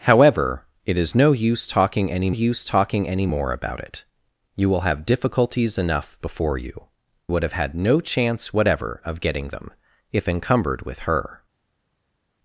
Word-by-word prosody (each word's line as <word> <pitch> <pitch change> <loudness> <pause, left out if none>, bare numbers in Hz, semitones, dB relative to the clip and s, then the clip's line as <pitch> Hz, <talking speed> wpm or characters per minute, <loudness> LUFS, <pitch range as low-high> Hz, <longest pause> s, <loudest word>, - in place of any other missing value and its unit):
However, - - +6 0.2
it 90 - -2
is 85 -2 +2
no 140 +5 +7
use 115 -3 +2
talking 95 0 +1
any 90 +1 -1
use 115 +5 0
talking 100 -1 +1
any 95 +1 -1
more 70 -6 -2
about - - -6
it. - - -8 0.5
You 100 0 +1
will 90 -2 +1
have 80 -4 -1
difficulties 125 -1 +1
enough 85 -6 -2
before - - -3
you, 65 0 -12 0.4
would 85 -1 0
have 80 - -3
had - - -3
no 115 - +3
chance 120 -8 0
whatever 105 -7 +1
of 85 +1 -7
getting 70 -2 -3
them, - - -13 0.4
if 105 -2 -1
encumbered 85 -1 0
with - - -11
her. - - -3
95 Hz, 160 wpm, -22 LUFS, 85-115 Hz, 0.5 s, no